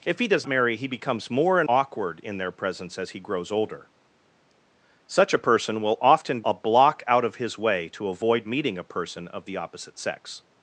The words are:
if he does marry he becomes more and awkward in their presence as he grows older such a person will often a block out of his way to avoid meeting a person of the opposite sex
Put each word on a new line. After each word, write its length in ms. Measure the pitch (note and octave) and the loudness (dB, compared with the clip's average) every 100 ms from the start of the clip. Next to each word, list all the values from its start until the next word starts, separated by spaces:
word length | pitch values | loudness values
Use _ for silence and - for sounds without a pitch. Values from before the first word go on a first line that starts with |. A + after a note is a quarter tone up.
if 140 | - F3 | -4 -2
he 80 | A#3+ | 2
does 200 | F3 C3 | 2 2
marry 280 | C3 A#2+ | 2 2
he 120 | G#2+ C3 | 0 -6
becomes 420 | B2 C#3+ A2+ - | -6 -4 -4 -2
more 300 | A#2+ E3+ F3+ | 0 4 2
and 100 | D3+ | 4
awkward 540 | B2 C3+ A#2+ F#2 E2 | 2 2 -4 -6 -6
in 180 | A2 G2 | -10 -6
their 140 | F#2 | -6
presence 460 | - G2 F2 F2+ - | -4 -6 -6 -10 -8
as 120 | F2+ | -10
he 100 | G2+ | -10
grows 300 | F2+ F#2+ F2 | -6 -6 -2
older 400 | G#2+ G#2+ C#2+ - _ _ _ _ _ _ _ _ _ _ _ _ | -2 -2 -6 -18 _ _ _ _ _ _ _ _ _ _ _ _
such 280 | - G3 | 2 4
a 40 | D#3 | 2
person 440 | - A#2 - A2 | 4 2 2 -2
will 160 | G#2+ A2 | 0 4
often 420 | B2+ D3+ - B2+ | 6 6 4 -2
a 100 | G#2+ | -2
block 480 | G2 A2 A#2 C#3 - - | -2 4 6 6 4 2
out 160 | A#2+ | 2
of 120 | A#2 - | 2 -4
his 220 | A#2 - | -8 -2
way 300 | A2 F#2+ E2 | 0 0 -4
to 140 | - G2+ | -6 -6
avoid 380 | F2+ A2+ A#2 G#2 | -2 0 0 0
meeting 320 | C3 C#3+ F#2 | -4 -4 -6
a 60 | |
person 440 | E2+ F#2+ E2+ F#2 F2 | -8 -6 -6 -8 -12
of 180 | G2 F#2 | -12 -8
the 100 | F#2+ | -8
opposite 420 | E2 - - - | -8 -12 -18 -8
sex 460 | - - - - _ _ | -8 -8 -14 -20 _ _